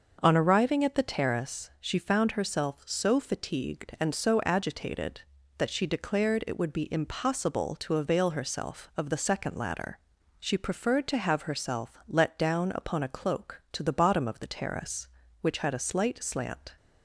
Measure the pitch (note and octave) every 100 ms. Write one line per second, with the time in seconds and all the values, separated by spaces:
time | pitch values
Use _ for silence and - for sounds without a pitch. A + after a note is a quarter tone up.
0 | _ - E3 D#3+ D#3+ G3 B3 C#4+ C#4+ C#4
1 | C4 - C3 A#2+ C3 - - - - F3+
2 | - G#3 A3 - G3 E3 C#3+ - - -
3 | F#3+ C4+ - D3+ - C#3 D3 D3+ - -
4 | D#3+ - A3+ A3+ - F#3+ F3 - - -
5 | D#2 - - - _ - C#3+ - E3 D#3
6 | - G3+ G#3+ A3 - - E3+ D#3 D3+ D#3+
7 | D3+ - D3 C4+ D#3+ - D#2 - - D#3
8 | D3 E3+ F#3 D3+ C3 - - - - -
9 | D3 D3+ - G3 - - G#2+ E2 - -
10 | _ _ _ _ - G3 - F3+ A#3+ C4+
11 | C#4 C4 F#3 D3+ - C#3+ - A#2+ A2+ -
12 | - D#3+ D#3+ - D#3+ E3 F#3 - - D#3+
13 | C3 - G3 D3 - - _ - D3+ C#3
14 | F3 F#3 A#2 - - - G2 F2+ - -
15 | - - - _ E3 - D3+ C3+ - F3+
16 | A#3 - - C3+ A#2+ - - - _ _